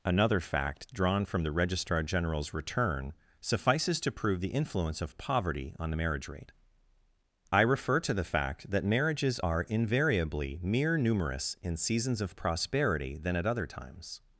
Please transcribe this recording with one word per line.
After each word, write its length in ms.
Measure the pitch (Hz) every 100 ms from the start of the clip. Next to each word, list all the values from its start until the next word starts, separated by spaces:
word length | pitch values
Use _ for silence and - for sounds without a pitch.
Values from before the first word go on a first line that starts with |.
Another 360 | 92 90 110 147
fact 520 | - 73 71 71 -
drawn 320 | - 92 98
from 180 | 101 95
the 80 | 80
Registrar 500 | 78 87 92 - 82
General's 540 | 78 90 85 78 73
return 580 | 80 - - 117 67 67 - _ _
suffices 600 | - 117 - 147 - 165
to 100 | 139
prove 300 | - 107 90
the 120 | 92
influence 460 | 135 156 95 82 76
of 180 | 82 -
poverty 580 | - 131 87 71 67 -
on 140 | 80
the 60 |
marriage 340 | 80 82 73 71
rate. 240 | 71 - _ _ _ _ _ _ _ _ _ _
I 120 | 98
refer 360 | 113 135 - 131
to 120 | -
the 120 | 101
fact 460 | 85 80 67 71 -
that 140 | 98
marriages 560 | 98 117 156 151 139 123
are 240 | 87 82
invariably 960 | - 110 113 123 156 101 80 76 69 76
mere 360 | 87 117 156 165
numerous 580 | 113 107 78 65 - -
in 140 | 90 82
seasons 440 | - 113 123 113
of 160 | 101 -
prosperity 800 | 90 82 - 135 139 78 67 76
than 200 | 85 87
at 100 | 95
other 200 | 120 78
times. 540 | - 64 80 - - _